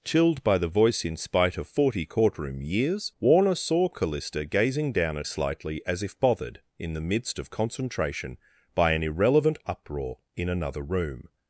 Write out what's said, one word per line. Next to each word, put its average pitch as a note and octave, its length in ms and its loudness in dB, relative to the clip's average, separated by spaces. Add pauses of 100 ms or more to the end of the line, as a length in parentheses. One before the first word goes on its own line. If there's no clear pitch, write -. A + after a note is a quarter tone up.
Chilled E3 400 2
by G2+ 140 4
the F2 100 0
voice G#2+ 380 2
in E2 100 -4
spite F2+ 420 0
of E2 100 -6
forty B2+ 380 0
courtroom D2 560 0
years, B2 580 -4
Warner F3 360 4
saw F3 320 0
Callista D2+ 580 -4
gazing C3 460 0
down E2 260 0
at D2 100 -6
slightly D2+ 640 -4
as F2+ 160 -2
if - 180 -8
bothered A2+ 400 0 (180)
in E2 140 -6
the D#2+ 80 -4
midst F#2+ 380 -2
of C#2 120 -10
concentration G2+ 840 -4 (380)
by E2 180 4
an D#2+ 100 2
irrelevant A#2+ 640 2
uproar C#2 540 -6 (180)
in F2 120 -2
another D2+ 340 -2
room. D2+ 460 -4 (220)